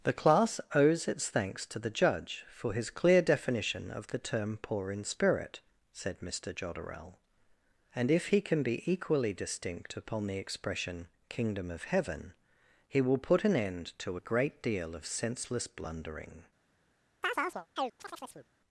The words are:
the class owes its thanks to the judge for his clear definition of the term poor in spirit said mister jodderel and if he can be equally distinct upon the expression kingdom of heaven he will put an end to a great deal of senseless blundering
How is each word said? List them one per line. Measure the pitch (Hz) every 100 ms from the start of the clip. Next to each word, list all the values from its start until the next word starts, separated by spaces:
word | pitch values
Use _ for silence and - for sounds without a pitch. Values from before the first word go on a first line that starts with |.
the | -
class | - 156 160 226 - -
owes | 147 147 165 -
its | - -
thanks | 131 98 110 -
to | 113
the | 113
judge | - 175 90 82 - -
for | - 120
his | 104 113
clear | - 170 180
definition | 165 143 - 120 - 95 95
of | 113 107
the | 123
term | - 113 104 110
poor | - 104 95
in | 101
spirit | 101 - 196 107 80 - _ _ _
said | - 98 87
mister | 87 - -
jodderel | 87 90 82 85 80 90 90 _ _ _ _ _ _ _
and | - 123
if | 165 -
he | 202
can | - 160
be | 123 117 -
equally | 180 - 147 117
distinct | 92 90 - 95 85 - -
upon | - 110 104
the | 98
expression | 92 - 104 90 - 87 85 _ _
kingdom | - 113 101 90
of | 85
heaven | - 190 147 73 87 - _ _ _ _ _
he | 135
will | 127 131
put | - 180
an | 214 156
end | 101 87 80 -
to | -
a | 90
great | - 117 147 -
deal | 123 98 82
of | 82
senseless | - - 113 123 - 120
blundering | - - 82 80 78 76 - 80 - _ _ _ _ _ _ _ 359 - 330 202 165 - 262 _ 403 - 262 156 - _ _